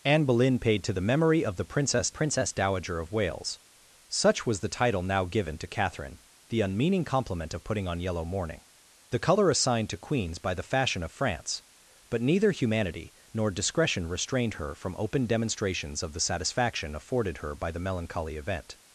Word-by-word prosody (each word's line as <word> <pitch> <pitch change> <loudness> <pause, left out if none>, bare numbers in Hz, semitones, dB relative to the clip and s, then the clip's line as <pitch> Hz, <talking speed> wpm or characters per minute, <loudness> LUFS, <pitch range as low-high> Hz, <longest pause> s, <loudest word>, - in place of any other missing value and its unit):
Anne 150 +2 +6
Boleyn 125 0 +5
paid 110 -5 +2
to 110 - -1
the 95 -2 -3
memory 160 - +4
of 105 -5 -3
the - - -2
princess 130 -4 +2
princess 140 -4 0
dowager 95 -4 -1
of 80 - -8
Wales - - -2 0.5
such - - +4
was - - 0
the - - -4
title 120 -7 +1
now 95 +1 +1
given 85 -4 -2
to - - -8
Catherine - - -3 0.3
the 115 -1 +1
unmeaning 140 - +2
compliment 95 -13 -2
of 85 - -8
putting 105 -4 -3
on 85 0 -4
yellow 85 -3 -3
mourning; 85 -1 -6 0.5
the 120 - +1
color 185 - +5
assigned 115 -5 +3
to 105 - -5
queens 90 - -3
by 95 -2 -2
the 95 - -7
fashion 130 -9 +1
of 80 - -7
France: - - -2 0.5
but 120 -1 -1
neither 190 - +5
humanity 110 - -1 0.2
nor 110 -1 +1
discretion 100 - +1
restrained 110 +5 -1
her - - -7
from 95 -2 -8
open 115 +5 0
demonstrations 100 -9 -1
of 85 -5 -7
the - - -8
satisfaction 75 - 0
afforded 105 - -2
her 75 -3 -7
by 80 +3 -5
the 85 - -8
melancholy 85 -3 -5
event. 75 -2 -7
105 Hz, 185 wpm, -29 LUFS, 85-125 Hz, 0.5 s, Anne